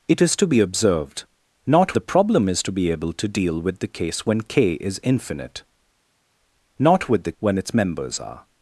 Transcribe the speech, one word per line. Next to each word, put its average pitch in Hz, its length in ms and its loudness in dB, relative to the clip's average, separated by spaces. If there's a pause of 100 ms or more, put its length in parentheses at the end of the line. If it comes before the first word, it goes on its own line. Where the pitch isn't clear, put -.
It 160 140 2
is 175 160 2
to 202 100 2
be 139 120 4
observed 92 640 0 (400)
not 170 300 2
the 214 80 2
problem 185 480 2
is 90 140 -2
to 101 80 -2
be 92 200 0
able 82 220 -4
to - 160 -6
deal 87 320 -2
with 90 180 -4
the 107 80 -4
case - 380 -6
when 110 160 0
k 107 320 2
is 95 300 -6
infinite, 82 600 -4 (1160)
not 170 300 4
with 104 160 0
the 85 160 -4
when 98 180 0
its - 160 -6
members 78 460 -2
are. 57 240 -14 (180)